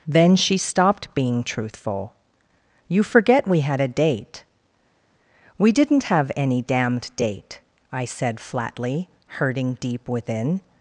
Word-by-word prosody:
Then 165 +4 +6
she 190 +1 +3
stopped 190 +2 +1
being 125 -3 -1
truthful: 110 -3 -7 0.7
"You 195 +5 +3
forget 245 +3 +5
we 180 -3 +3
had 140 -2 -1
a 135 - +2
date" 140 -1 -2 1.2
"We 215 +3 +6
didn't 290 0 +3
have 150 -8 +1
any 130 -3 0
damned 125 -2 -1
date," 110 -5 -5 0.3
I 130 -1 -4
said 120 -2 -4
flatly, 125 - -6 0.2
hurting 130 -3 -2
deep 125 0 -7
within. 120 - -3
135 Hz, 130 wpm, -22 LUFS, 120-180 Hz, 1.2 s, Then